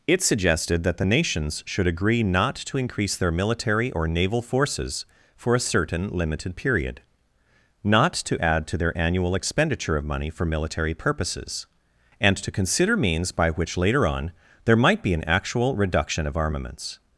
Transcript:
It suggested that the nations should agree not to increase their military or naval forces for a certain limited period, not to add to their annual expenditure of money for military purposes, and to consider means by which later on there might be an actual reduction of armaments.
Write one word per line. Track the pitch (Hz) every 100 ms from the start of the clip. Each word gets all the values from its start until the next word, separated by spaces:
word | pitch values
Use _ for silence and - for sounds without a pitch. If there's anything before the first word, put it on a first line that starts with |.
| -
It | 185
suggested | - 135 90 80 - 85
that | 87 85
the |
nations | 95 123 170 85 76 - -
should | - 90
agree | 82 101 117
not | 104 90 120
to | - - 139
increase | 123 - 101 -
their | 90
military | 85 101 117 117 107 123
or | - 80
naval | 82 95 120
forces | 117 127 143 - 65 - - _ _
for | _ 120
a | 120
certain | - 107 - 85 98
limited | 87 80 76 95
period, | 87 139 107 64 65 _ _ _ _ _ _ _ _
not | 101 107 160
to | - - -
add | 85 80 78
to | 82
their | 82 85
annual | 82 90 87
expenditure | 92 - - 156 120 - 78
of |
money | 73 69 73
for | -
military | 87 80 80 - 80
purposes, | 80 147 147 87 69 - - - _ _ _ _ _
and | 101 95
to | -
consider | 101 92 - 185 233
means | 104 80 87
by | - 82
which | 80 82 -
later | 90 135 95
on | 69 78 - _ _
there | - 113
might | 139 214
be | 107
an | 82
actual | 80 90 - 123 123
reduction | 117 98 87 - - 76
of | 76
armaments. | 78 76 64 - - - _